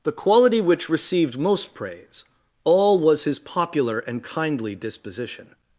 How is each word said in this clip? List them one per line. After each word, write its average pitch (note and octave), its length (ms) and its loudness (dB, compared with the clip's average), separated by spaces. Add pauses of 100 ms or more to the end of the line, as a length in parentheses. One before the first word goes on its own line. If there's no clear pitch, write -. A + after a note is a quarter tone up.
The D#3 80 -2
quality A3+ 500 4
which E3+ 280 0
received D#3+ 500 0
most F#3 360 -2
praise - 500 -14 (400)
all F#3+ 360 4
was D3+ 240 4
his C#3+ 160 -2
popular C#3+ 600 -2
and A#2+ 240 -8
kindly C3+ 520 -6
disposition. G#2+ 720 -10 (300)